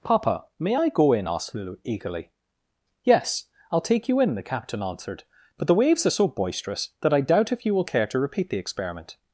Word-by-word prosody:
"Papa, 225 -1 +1
may 185 +10 0
I 320 +5 +3
go 155 - +4
in?" 100 -7 +1
asked 85 +5 -4
Lulu, 95 -3 -8
eagerly. 90 -8 -7 0.7
"Yes; - - +3 0.2
I'll 165 - +2
take 230 +4 0
you 260 0 +3
in," 250 - +3
the - - -6
captain 115 -5 -6
answered; 90 -3 -8 0.3
"but - - -5
the 175 +5 +6
waves 330 +5 +4
are - - +4
so 205 - +3
boisterous 95 - -4
that 155 - +2
I 145 - +5
doubt 210 - +3
if 245 -1 -5
you 215 - +2
will 185 -2 +2
care 110 - 0
to 130 +5 -2
repeat 160 +7 -2
the - - -3
experiment. 85 -3 -7
155 Hz, 210 wpm, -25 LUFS, -, 0.7 s, the